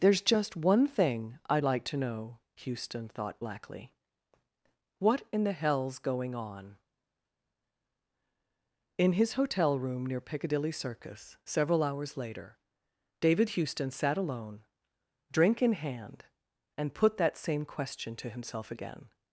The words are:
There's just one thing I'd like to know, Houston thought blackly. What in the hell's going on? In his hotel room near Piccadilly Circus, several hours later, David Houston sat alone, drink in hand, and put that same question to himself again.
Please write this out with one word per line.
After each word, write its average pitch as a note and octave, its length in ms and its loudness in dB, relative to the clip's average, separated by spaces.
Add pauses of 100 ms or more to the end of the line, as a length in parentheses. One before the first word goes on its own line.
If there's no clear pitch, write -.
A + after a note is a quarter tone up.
There's G3 200 6
just G#3+ 340 2
one F#3+ 320 6
thing A#2+ 500 0 (100)
I'd D3 160 2
like C3 240 2
to - 120 -4
know, A#2 420 -4 (160)
Houston A#2 540 -8
thought G#2 320 -6
blackly. G#2 540 -10 (1040)
What A3 240 2 (100)
in G#3+ 120 0
the G3+ 100 0
hell's C#3 440 0
going B2+ 360 -2
on? G2+ 420 -8 (2250)
In F3+ 140 4
his G#3+ 220 2
hotel F3+ 440 2
room B2+ 260 -2
near C3 160 -2
Piccadilly D3 520 -2
Circus, - 760 -12
several D#3 380 2
hours C#3+ 340 -4
later, A2 400 -10 (640)
David E3 300 4
Houston C#3+ 420 -4
sat D3 260 -2
alone, A#2 460 -6 (680)
drink F#3+ 300 4
in A#3+ 120 4
hand, B2+ 520 -8 (500)
and D3 200 -4
put G#3+ 220 4
that E3+ 200 2
same D3+ 260 -2
question - 520 -8
to A#2+ 140 -8
himself A2+ 420 -8
again. A2+ 380 -10 (240)